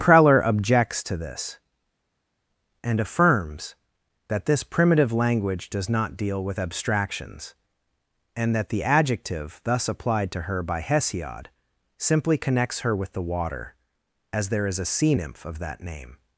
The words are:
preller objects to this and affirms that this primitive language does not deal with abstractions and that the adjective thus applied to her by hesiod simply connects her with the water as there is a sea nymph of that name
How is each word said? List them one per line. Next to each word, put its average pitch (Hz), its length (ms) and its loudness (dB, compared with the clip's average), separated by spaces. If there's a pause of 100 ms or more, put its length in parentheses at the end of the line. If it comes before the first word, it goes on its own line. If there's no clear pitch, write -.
preller 156 420 8
objects 113 600 2
to 95 140 -6
this 76 420 -10 (1200)
and 117 160 0
affirms 107 760 2 (520)
that 104 180 -2
this 151 180 2
primitive 156 480 4
language 113 560 0
does 98 220 -4
not 110 260 -2
deal 98 260 -4
with 95 160 -4
abstractions 95 960 -4 (800)
and 117 220 0
that 107 140 -2
the 104 120 -2
adjective 113 840 0
thus 120 220 0
applied 107 460 -2
to 87 160 -6
her 92 140 -4
by 85 180 -4
hesiod 80 680 -4 (500)
simply 160 400 0
connects 123 420 -2
her 113 160 0
with 95 160 -6
the 95 80 -6
water 82 540 -6 (580)
as 107 160 -4
there 104 180 0
is 95 120 -2
a 92 80 -4
sea 156 280 2
nymph 80 320 -4
of 82 140 -10
that 80 240 -8
name 69 360 -14 (200)